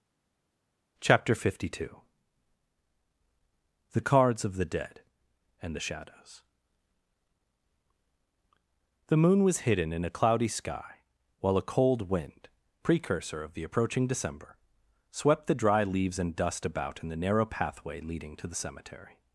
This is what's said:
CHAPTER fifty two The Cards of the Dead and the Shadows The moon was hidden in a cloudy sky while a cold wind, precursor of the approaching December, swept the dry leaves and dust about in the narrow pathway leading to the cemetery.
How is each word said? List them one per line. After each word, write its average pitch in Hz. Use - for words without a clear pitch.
CHAPTER -
fifty -
two -
The -
Cards 127
of 95
the 92
Dead -
and 82
the -
Shadows -
The 156
moon 190
was 185
hidden 87
in 85
a 85
cloudy 113
sky -
while 95
a -
cold 127
wind, 85
precursor 82
of 78
the 80
approaching 117
December, 80
swept -
the 170
dry 107
leaves 95
and 85
dust 87
about 78
in 80
the 80
narrow 104
pathway 76
leading 80
to 90
the 85
cemetery. -